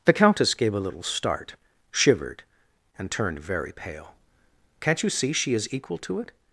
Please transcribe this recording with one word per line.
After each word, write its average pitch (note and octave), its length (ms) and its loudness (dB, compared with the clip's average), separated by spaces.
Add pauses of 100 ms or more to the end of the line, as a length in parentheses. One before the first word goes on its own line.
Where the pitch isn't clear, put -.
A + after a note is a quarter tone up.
The E3+ 80 8
Countess G#3 400 4
gave A2 200 0
a G2+ 60 -2
little F#2 240 -6
start, - 520 -4 (360)
shivered, D2+ 520 2 (540)
and F#2+ 140 -8
turned F2 280 -2
very D#2 320 -4
pale. - 460 -14 (680)
"Can't D#3 220 2
you G#3+ 60 2
see - 240 -2
she C#3 200 0
is A2 200 0
equal C3 260 -6
to F#3+ 200 -4
it?" A#3+ 120 -8 (220)